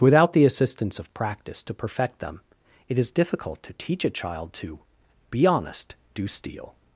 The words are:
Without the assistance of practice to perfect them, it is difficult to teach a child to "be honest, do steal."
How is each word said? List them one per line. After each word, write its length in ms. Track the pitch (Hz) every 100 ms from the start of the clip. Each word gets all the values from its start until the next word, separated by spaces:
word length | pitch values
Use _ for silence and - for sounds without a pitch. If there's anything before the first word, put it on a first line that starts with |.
Without 320 | 127 151 170
the 120 | 170
assistance 520 | 143 - 131 - 104 -
of 160 | -
practice 480 | - 107 101 - -
to 140 | -
perfect 440 | - 113 - 127 _
them, 220 | 80 76 _ _ _ _ _
it 80 | 123
is 140 | 120
difficult 500 | - 170 - - 78
to 120 | -
teach 300 | - - 185
a 60 | 139
child 420 | - 90 82 85
to 280 | - 87 76 _ _ _ _ _
"be 160 | 117
honest, 480 | 180 156 76 - - - _
do 120 | - 98
steal." 460 | - - - - _ _